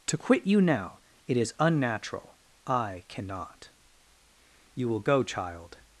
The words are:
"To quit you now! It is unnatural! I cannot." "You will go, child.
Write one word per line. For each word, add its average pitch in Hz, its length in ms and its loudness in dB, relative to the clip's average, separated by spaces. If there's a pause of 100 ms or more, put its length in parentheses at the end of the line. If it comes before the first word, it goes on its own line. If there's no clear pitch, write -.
"To 160 100 -2
quit - 280 2
you 196 160 6
now! 127 380 2 (280)
It 127 100 2
is 131 220 0
unnatural! 139 760 -2 (300)
I 107 420 -2
cannot." 95 640 -10 (1040)
"You 123 120 -2
will 113 120 0
go, 135 240 2
child. 87 540 -8 (240)